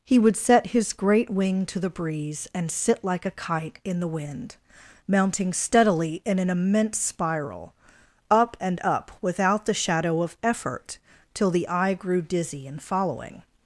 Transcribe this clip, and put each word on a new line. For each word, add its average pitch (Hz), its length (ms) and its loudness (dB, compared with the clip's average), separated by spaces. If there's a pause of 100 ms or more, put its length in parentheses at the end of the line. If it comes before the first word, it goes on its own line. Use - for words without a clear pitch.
He 254 160 4
would 220 160 6
set - 320 4
his 226 260 0
great 214 360 2
wing 190 380 0
to - 120 -8
the 180 100 -2
breeze 156 640 -6
and 170 180 -4
sit - 320 0
like 180 220 -2
a 190 60 -2
kite - 540 -6
in 180 140 -4
the 175 80 -4
wind, 147 480 -8 (520)
mounting 190 460 2
steadily 170 720 2
in 190 140 0
an 185 100 0
immense 196 480 0
spiral, 143 760 -4 (560)
up 233 300 4
and 185 240 -2
up, 151 280 -2 (100)
without 190 440 0
the 214 80 0
shadow 165 480 0
of 170 200 -4
effort, - 560 -4 (360)
till 196 180 0
the 170 160 0
eye 180 260 0
grew 180 280 -2
dizzy 160 460 -6
in 143 120 -12
following. 185 640 -6 (220)